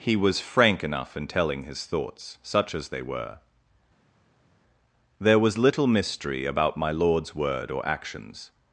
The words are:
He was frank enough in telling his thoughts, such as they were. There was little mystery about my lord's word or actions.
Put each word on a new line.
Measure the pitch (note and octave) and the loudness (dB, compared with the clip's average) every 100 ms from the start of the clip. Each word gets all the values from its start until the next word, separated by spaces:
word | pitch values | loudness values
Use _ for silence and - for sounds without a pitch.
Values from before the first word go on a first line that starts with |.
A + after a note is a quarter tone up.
He | - | 0
was | A2 G2 F#2 | 2 2 0
frank | - - A#2 F2+ | -2 4 4 4
enough | D2+ C#2+ B1 | -4 -4 -6
in | D2 D2 | -10 -4
telling | F#2 D#2+ C#2 | -2 -2 -2
his | C#2 C2+ | -8 -14
thoughts, | - E2 C2 - - - | -6 -4 -4 -10 -20 -18
such | - G#2 G2+ | -2 -2 -2
as | E2 C#2 | -8 -8
they | C2 | -10
were. | B1+ B1+ A1+ - _ _ _ _ _ _ _ _ _ _ _ _ _ _ _ _ _ _ | -8 -8 -8 -14 _ _ _ _ _ _ _ _ _ _ _ _ _ _ _ _ _ _
There | G#2 A2 | 6 6
was | A2+ | 6
little | G#2+ B2+ C#3+ | 4 2 4
mystery | C3+ G#2+ F#2 - C#2+ C2 C2+ | 4 4 2 -6 -6 -4 -4
about | C#2+ D2+ D#2 | 0 0 0
my | D#2 | -2
lord's | D#2 E2+ E2 D2+ | 2 2 2 -2
word | D2+ C#2+ C2 B1+ | -4 -4 -4 -6
or | C2+ - | -6 -4
actions. | D2+ - - G#1 - - _ _ | -6 -8 -14 -16 -18 -20 _ _